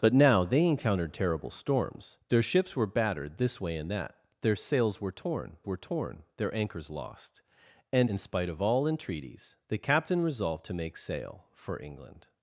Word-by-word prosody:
But 110 +1 +7
now 130 -8 +9
they 135 - +4
encountered 110 - +2
terrible 85 -6 -1
storms. - - -2
Their 120 - +6
ships 185 +9 +2
were 115 -5 +2
battered 95 -8 -1
this 125 -2 0
way 85 -3 -2
and 80 +1 -6
that, 105 -4 -4 0.2
their 110 -1 +4
sails 115 -4 +1
were 100 -2 -3
torn - - -5
were - - -3
torn, - - -5
their - - -2
anchors 105 -8 -4
lost. - - -11 0.5
And 125 -3 +5
in 100 -4 -2
spite 90 -2 -2
of 85 +2 -7
all 125 +8 +3
entreaties, 95 - -5
the 110 - -1
captain 160 - +3
resolved 100 - -1
to - - -6
make 80 -2 -5
sail - - -8
for - - -8
England. 70 -3 -16
105 Hz, 180 wpm, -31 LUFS, 85-130 Hz, 0.5 s, now